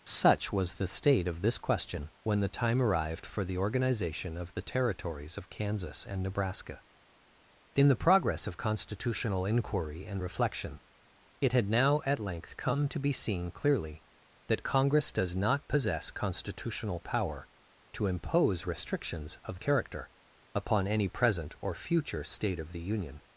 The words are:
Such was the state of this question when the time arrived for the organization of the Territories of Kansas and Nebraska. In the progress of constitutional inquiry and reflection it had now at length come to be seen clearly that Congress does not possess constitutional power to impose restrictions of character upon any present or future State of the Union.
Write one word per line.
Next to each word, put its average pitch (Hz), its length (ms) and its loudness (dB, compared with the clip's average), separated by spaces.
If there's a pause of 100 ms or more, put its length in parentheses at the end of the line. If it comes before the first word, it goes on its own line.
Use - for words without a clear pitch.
Such - 460 4
was 95 240 2
the 95 120 0
state 104 400 4
of 85 140 -2
this 104 180 2
question 87 500 -2 (140)
when 107 160 2
the 98 100 2
time 120 320 0
arrived 82 440 0
for 101 200 -4
the 90 140 -2
organization 104 760 0
of 87 180 -8
the 98 80 -4
Territories 87 760 -2
of - 140 -10
Kansas 104 560 -4
and 95 160 -2
Nebraska. 95 580 -4 (960)
In 139 120 6
the 139 80 6
progress 156 520 2
of 95 100 -6
constitutional 101 880 -2
inquiry 95 600 -2
and 98 160 -4
reflection 92 600 -2 (640)
it 131 120 4
had 110 160 4
now 135 360 4
at 139 140 0
length 90 380 -6
come 139 320 0
to - 100 -4
be 139 140 0
seen 87 360 0
clearly 82 540 0 (440)
that 110 160 0
Congress 139 500 2
does 90 240 0
not 113 320 0
possess 113 420 0
constitutional 101 880 -4
power 85 480 -4 (460)
to 104 140 0
impose 95 600 2
restrictions - 760 -4
of 92 160 -8
character 110 540 -2 (440)
upon 101 320 0
any 104 220 2
present 90 520 0
or 98 140 -2
future 147 480 -2
State 90 380 -2
of 80 120 -8
the 85 100 -6
Union. 85 400 -4 (140)